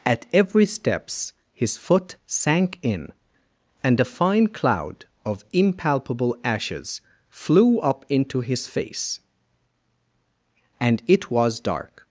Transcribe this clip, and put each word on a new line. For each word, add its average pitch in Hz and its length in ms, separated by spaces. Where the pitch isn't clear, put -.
At 123 280
every 202 320
steps - 680
his - 240
foot 185 380
sank 175 560
in, 95 280
and 123 160
a 123 60
fine 202 420
cloud 95 580
of 104 300
impalpable 143 880
ashes 110 580
flew 226 500
up - 300
into 135 320
his 120 260
face; - 520
and 120 280
it 190 220
was 117 300
dark. 85 320